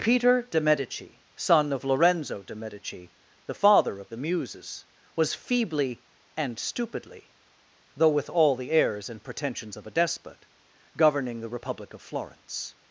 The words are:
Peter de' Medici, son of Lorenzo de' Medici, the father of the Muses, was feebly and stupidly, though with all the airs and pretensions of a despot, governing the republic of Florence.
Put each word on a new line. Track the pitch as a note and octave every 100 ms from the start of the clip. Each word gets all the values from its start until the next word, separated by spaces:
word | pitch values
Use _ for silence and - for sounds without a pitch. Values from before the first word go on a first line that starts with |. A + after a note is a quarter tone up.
Peter | A3 B3 A#3+ B3 A#3+
de' | D#3+
Medici, | D3+ C#3+ B2+ - F#2 _ _
son | - - E3 D3
of | C#3
Lorenzo | C3+ C3+ E3+ F3+ C3 G#2+
de' | G2
Medici, | A2 A2 G#2 - G2 F2 _ _ _
the | -
father | - G3+ G3+ B2+ G2
of | G2
the | A#2
Muses, | D3+ F3 B2+ F#2+ - - _ _ _
was | - D#3+
feebly | - - B3 G3+ D3+ C3+ A#2 _ _ _ -
and | C3+ A2
stupidly, | - - A#3 G2+ F2 F2+ _ _ _ _ _ _ _ C3+
though | D#3+
with | D3 C#3
all | E3 D#3
the | B2+ B2+
airs | D#3+ B2+ G#2 G#2
and | A2
pretensions | - - C#3+ A#2 A2
of | G#2 G#2+
a |
despot, | B2+ E3 - - D2 _ _ _ _ _
governing | C3+ D#3 C#3+ B2+ A#2
the | A2+
republic | A#2 C3 B2+ G#2
of | -
Florence. | - C#3+ F2+ - - - - _ _